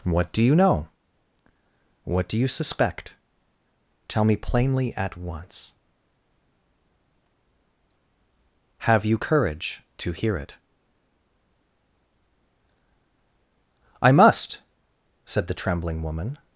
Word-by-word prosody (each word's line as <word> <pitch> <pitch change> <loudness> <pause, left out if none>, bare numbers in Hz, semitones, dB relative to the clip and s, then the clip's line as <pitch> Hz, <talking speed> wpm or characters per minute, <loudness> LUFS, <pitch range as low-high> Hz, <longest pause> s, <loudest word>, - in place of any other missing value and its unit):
What 90 0 -1
do 110 - 0
you 125 +6 +5
know? 165 - +3 1.2
What 90 0 -2
do 110 - -4
you 125 +3 +1
suspect? 145 +4 0 0.9
Tell 110 - 0
me 110 -1 +4
plainly 125 +3 -1
at 95 -2 -5
once." 90 0 -11 3.1
"Have 110 -2 +2
you 110 +1 +2
courage 110 - -2
to 85 - -4
hear 105 +4 -3
it?" 70 - -13 3.5
"I - - +7
must," - - +6 0.6
said - - -1
the - - -5
trembling 85 -2 -4
woman. 80 - -7
105 Hz, 90 wpm, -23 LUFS, 85-120 Hz, 3.5 s, I